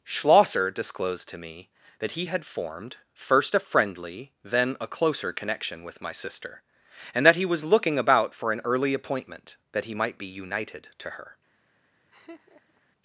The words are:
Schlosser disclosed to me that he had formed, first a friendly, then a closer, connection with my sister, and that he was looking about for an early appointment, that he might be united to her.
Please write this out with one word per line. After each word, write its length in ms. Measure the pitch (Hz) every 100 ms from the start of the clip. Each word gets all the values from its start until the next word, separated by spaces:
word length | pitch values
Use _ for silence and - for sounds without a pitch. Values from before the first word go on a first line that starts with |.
Schlosser 680 | - - 143 180 196 101 95
disclosed 580 | 95 107 - 92 90 -
to 80 | 87
me 320 | 82 82 - _ - _
that 120 | 110
he 160 | 160 175
had 200 | 180 151
formed, 520 | - 82 80 117 - _
first 400 | _ - 135 139
a 60 | 202
friendly, 720 | - 143 104 87 87 92 139 _
then 320 | 101 120 127 135
a 80 | 117
closer, 440 | - 160 147 92
connection 500 | - 104 98 - 82
with 200 | 85 -
my 120 | 87
sister, 500 | 80 92 - - - _ _ _ - -
and 100 | 120
that 120 | 151 170
he 100 | 185
was 180 | 170
looking 340 | 156 220 170 143
about 360 | 123 127 110
for 180 | - 113
an 80 | 107
early 280 | 120 127 139
appointment, 640 | 135 - 131 - 82 - - _
that 140 | 107 107
he 80 |
might 240 | 107 113 -
be 80 | 95
united 640 | 95 92 101 110 78 - -
to 120 | 80
her. 260 | - - - _ _ _ _ _ _ _ _ - 339 _ 294 _ _ _ _